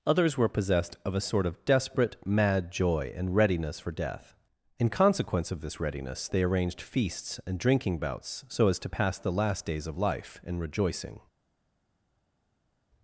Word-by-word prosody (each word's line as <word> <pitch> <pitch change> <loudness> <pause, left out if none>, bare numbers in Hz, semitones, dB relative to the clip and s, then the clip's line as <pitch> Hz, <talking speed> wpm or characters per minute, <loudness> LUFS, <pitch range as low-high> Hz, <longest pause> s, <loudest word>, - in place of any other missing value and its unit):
Others 160 -1 +5
were 115 -4 +4
possessed 90 -4 0
of 95 - -2
a 95 - 0
sort 100 -2 +1
of 85 -1 -4
desperate, 130 -3 +3
mad 100 -3 +3
joy 85 -7 0
and 90 +1 -3
readiness 90 -8 +3
for - - -7
death. - - -6 0.5
In 115 - +4
consequence 190 - +3
of 95 - -4
this 75 +2 -8
readiness 70 -4 -4
they 95 -1 +1
arranged 90 -2 0
feasts - - -3
and 95 0 -3
drinking 120 -6 +2
bouts - - -6
so - - +3
as - - +3
to - - -7
pass 95 0 0
the 95 -1 -2
last 105 +1 0
days 75 -1 -4
of 80 - -8
life - - -2
in 85 0 -5
rejoicing. 80 -3 -3
95 Hz, 165 wpm, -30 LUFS, 85-105 Hz, 0.5 s, Others